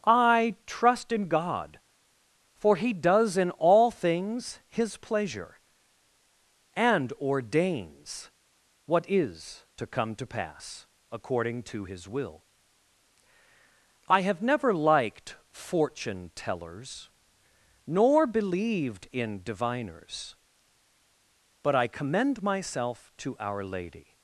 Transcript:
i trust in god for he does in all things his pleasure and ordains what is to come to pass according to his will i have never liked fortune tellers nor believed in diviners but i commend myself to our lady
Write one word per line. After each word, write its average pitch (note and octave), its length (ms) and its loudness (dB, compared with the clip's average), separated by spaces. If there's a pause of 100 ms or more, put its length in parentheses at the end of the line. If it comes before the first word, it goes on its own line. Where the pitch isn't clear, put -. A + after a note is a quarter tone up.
i A#3 520 4 (100)
trust - 460 2
in G#3 160 -2
god D3 520 -2 (720)
for G#3 220 4
he A3 180 -2
does F#3 440 4
in F3+ 140 2
all G#3+ 400 6
things F#3+ 760 -4
his A3 300 -2
pleasure D#3 640 -6 (1120)
and G3 400 2
ordains C#3 1200 -2 (540)
what E3 240 0
is C#3 560 -2 (120)
to A#2+ 80 -8
come A2 300 -4
to C3 100 -10
pass - 600 -10 (240)
according A#2 520 -4
to G#2 220 -10
his F2+ 220 -14
will G2 360 -10 (1600)
i F#3+ 140 6
have F#3 200 -2
never B3+ 320 2
liked D3+ 640 2 (140)
fortune G#2 800 -4
tellers F#2 760 -10 (760)
nor B3+ 400 4
believed G3 840 -2
in G#2+ 320 -4
diviners A2+ 920 -6 (1300)
but C#3 140 2
i A#2+ 120 2
commend G3 540 -2
myself F3+ 760 -4
to B2+ 200 -8
our G2+ 280 -4
lady F2 580 -10